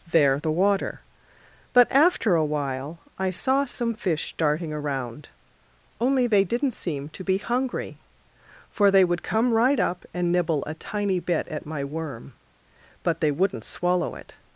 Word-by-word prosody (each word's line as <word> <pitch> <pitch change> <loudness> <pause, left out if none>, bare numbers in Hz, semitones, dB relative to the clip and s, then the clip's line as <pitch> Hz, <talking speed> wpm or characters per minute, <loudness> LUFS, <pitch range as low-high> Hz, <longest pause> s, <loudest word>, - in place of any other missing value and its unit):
There 145 -5 +4
the 155 +1 -1
water, 195 +4 0 0.7
but 245 -2 +7
after 280 - +4
a 160 -2 +3
while 145 +1 -3 0.2
I 190 0 +1
saw 265 +9 +1
some 240 -2 -3
fish 175 -8 -2
darting 155 0 0
around, 140 -3 -4 0.7
only 255 +1 +2
they 210 -5 +4
didn't 240 +7 -1
seem 145 -8 -4
to 185 - -9
be 190 0 +1
hungry; 245 +5 -3 0.7
for 205 -2 +4
they 195 -1 +6
would 175 0 -1
come 230 +2 +1
right 245 +5 +3
up 180 0 -1
and 175 -1 -1
nibble 165 -4 +1
a 155 - -4
tiny 200 +2 -2
bit 175 -2 -1
at 155 -2 -6
my 150 -2 -4
worm, 140 -4 -6 0.7
but 165 -1 0
they 155 -2 +3
wouldn't 190 +7 0
swallow 180 0 0
it. - - -13
175 Hz, 160 wpm, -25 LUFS, 150-220 Hz, 0.7 s, but